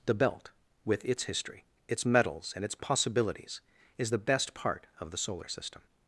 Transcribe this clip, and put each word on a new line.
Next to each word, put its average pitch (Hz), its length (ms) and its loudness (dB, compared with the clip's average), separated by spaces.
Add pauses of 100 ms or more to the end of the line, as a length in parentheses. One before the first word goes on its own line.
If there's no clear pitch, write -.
The 120 80 4
Belt, - 340 0 (340)
with 104 220 2
its 123 200 0
history, - 400 -6 (220)
its - 180 -2
metals, 113 500 4
and 95 100 -4
its 104 80 -6
possibilities, - 880 0 (380)
is 117 140 0
the 113 80 2
best 135 360 0
part - 320 -2 (140)
of 80 100 -8
the 85 60 -8
solar - 320 -4
system. - 340 -10 (240)